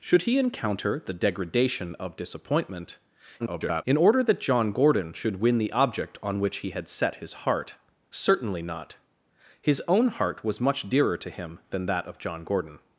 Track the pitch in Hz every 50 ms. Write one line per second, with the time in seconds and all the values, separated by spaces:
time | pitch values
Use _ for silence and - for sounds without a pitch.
0 | - - 180 170 - 233 247 277 262 247 247 - - 107 101 98 - 101 117 160
1 | - - 92 87 110 101 90 98 92 85 - 117 131 131 - - 92 87 85 -
2 | 95 90 82 - 90 - - - _ - 143 165 - - 95 87 87 - - -
3 | _ _ _ _ - - - - 117 113 87 82 - 80 82 80 - 127 139 151
4 | 165 196 226 262 247 233 190 - - - 127 120 113 107 101 127 139 151 139 104
5 | 85 82 - - - 113 95 92 107 120 120 117 110 104 - 120 139 131 107 -
6 | 80 - - - - 101 98 101 98 98 - - - 95 - 95 82 - - -
7 | 135 101 - - - 80 - - - 135 113 82 - - - _ _ _ _ _
8 | _ _ - - - - 196 - 127 107 95 85 82 85 82 82 78 _ - _
9 | _ _ _ _ _ _ _ _ _ - _ _ _ 156 143 139 - - 180 214
10 | 254 240 - - 101 90 82 - - 110 101 - 120 135 139 - - 98 120 139
11 | 143 107 87 - - 90 - - 90 80 85 - _ _ - 95 92 90 95 87
12 | - 90 90 _ - 95 85 82 82 85 101 92 80 76 76 71 _ _ _